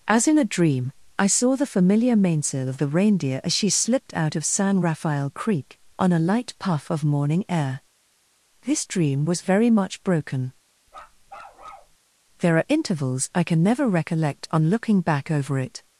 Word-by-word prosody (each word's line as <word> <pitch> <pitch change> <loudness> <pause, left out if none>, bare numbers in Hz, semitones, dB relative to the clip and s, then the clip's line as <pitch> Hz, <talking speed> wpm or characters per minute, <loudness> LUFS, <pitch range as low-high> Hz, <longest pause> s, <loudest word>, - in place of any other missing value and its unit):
As 225 +5 +4
in 310 -1 +5
a 295 - +4
dream, 150 - 0 0.3
I 195 - +4
saw 250 +7 +4
the 285 +1 -1
familiar 220 +4 +3
mainsail 150 -9 +1
of 130 0 -7
the 150 - 0
Reindeer 165 -5 +1
as 170 - 0
she 200 +7 +2
slipped 245 +8 +1
out 155 -2 -2
of 160 -3 -4
San 195 0 +2
Rafael 155 -4 -2
Creek 160 - -5 0.2
on 185 -1 +3
a 170 - +2
light 200 +10 -1
puff 170 -8 -4
of 160 -2 -3
morning 150 +5 0
air. 145 -6 -3 0.8
This 295 +4 -1
dream 145 -6 -1
was 170 0 -1
very 195 +7 +3
much 200 -4 +1
broken. 140 -8 -3 1.9
There 165 -2 +2
are 160 - +2
intervals 150 - -1
I 180 - +2
can 165 -1 +1
never 250 +8 +2
recollect 160 -6 -2
on 160 -1 +2
looking 215 -2 +1
back 160 -3 -2
over 140 -2 -2
it. 130 - -8
170 Hz, 170 wpm, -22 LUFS, 145-200 Hz, 1.9 s, in